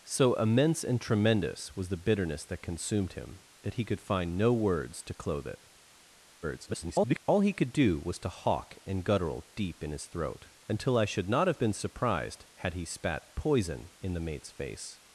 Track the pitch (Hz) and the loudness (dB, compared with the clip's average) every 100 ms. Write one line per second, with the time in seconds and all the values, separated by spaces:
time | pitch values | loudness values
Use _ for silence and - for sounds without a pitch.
0 | - - 127 - 110 117 156 156 - 123 | -6 4 4 6 4 6 4 2 0 0
1 | - 110 107 110 76 - - - 92 92 | 2 4 6 4 2 -4 -10 -8 -4 -2
2 | 90 104 85 73 - 90 - 85 - 107 | 2 2 0 -4 -6 -8 -6 -6 0 0
3 | 92 - 62 92 - - 104 110 107 104 | 0 -4 -12 -16 -20 -8 -6 -4 -2 -4
4 | - 95 85 90 113 120 104 85 64 - | 0 -2 0 2 4 4 2 2 -2 -10
5 | - - 98 73 67 - - - - - | -12 -8 -4 -4 -6 -12 -16 -20 -20 -20
6 | - - - - 80 64 - - 85 - | -20 -20 -20 -8 -8 -8 -8 -6 -2 0
7 | 107 170 - 190 202 - 131 151 117 76 | 2 0 2 4 4 2 -2 4 4 4
8 | 85 - - - 123 78 - - - 95 | -2 -4 -6 -2 -2 -2 -4 -14 -4 -2
9 | 87 101 82 64 - - 92 - 76 73 | 2 2 2 -4 -10 -6 -6 -4 -8 -8
10 | - 85 73 - - - - 107 135 123 | -8 -4 -4 -6 -16 -18 -4 -2 2 2
11 | 104 - 92 123 185 151 113 101 98 - | 2 0 0 2 2 2 0 0 -6 -2
12 | 120 85 55 - - - 92 87 82 - | 0 0 -2 -10 -20 -6 -4 -4 -8 -4
13 | 92 76 - - 156 139 85 64 87 - | -4 -4 -6 -4 2 2 2 -6 -10 -8
14 | 92 87 82 71 - - 67 50 - - | -4 -4 -4 -6 -10 -8 -8 -8 -14 -16
15 | - | -20